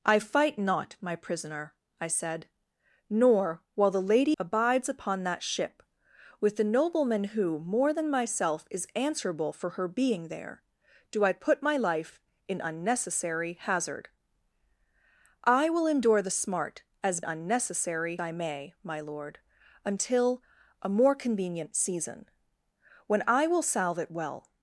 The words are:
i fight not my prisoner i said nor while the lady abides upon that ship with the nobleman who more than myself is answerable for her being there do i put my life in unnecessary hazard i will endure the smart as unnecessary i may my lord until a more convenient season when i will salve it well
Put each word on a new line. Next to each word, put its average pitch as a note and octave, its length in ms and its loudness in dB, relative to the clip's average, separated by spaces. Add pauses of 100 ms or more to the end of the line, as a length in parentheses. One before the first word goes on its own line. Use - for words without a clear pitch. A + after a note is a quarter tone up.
i G#3+ 140 6
fight D4 380 2
not F#3+ 420 -2
my F3 160 -6
prisoner D#3 600 -8 (240)
i E3 80 -4
said E3 420 -4 (600)
nor G#3 520 4 (140)
while G3+ 160 6
the G3 100 2
lady A#3 380 4
abides A#3 500 0
upon G3 340 -4
that F3+ 180 -4
ship - 440 -6 (560)
with G#3 160 2
the G#3+ 80 2
nobleman B3 600 2
who F#3+ 360 0
more A#3 320 0
than D#4 180 -2
myself G3+ 600 -2
is F#3 260 -6
answerable F#3 560 -2
for F3 180 -6
her F#3 160 -4
being F#3 400 -2
there - 380 -12 (480)
do G#3+ 100 2
i F#3+ 100 6
put D4 300 0
my D4 140 2
life E3 420 -2 (300)
in F#3 120 -4
unnecessary E3+ 920 -2
hazard E3+ 560 -4 (1400)
i C4 240 4
will E4 180 0
endure A3+ 360 4
the F#3 80 -6
smart - 520 -4 (180)
as F3+ 240 -2
unnecessary E3+ 960 -4
i E3 140 -6
may D#3 400 -6 (100)
my D#3+ 160 -6
lord D3 400 -10 (460)
until B3 560 0 (400)
a G3 80 -4
more B3+ 260 6
convenient F#3 580 -4
season - 540 -4 (800)
when G#3 180 2
i C#4 220 4
will E4+ 140 2
salve F3 360 0
it D#3+ 140 -6
well D#3+ 380 -8 (140)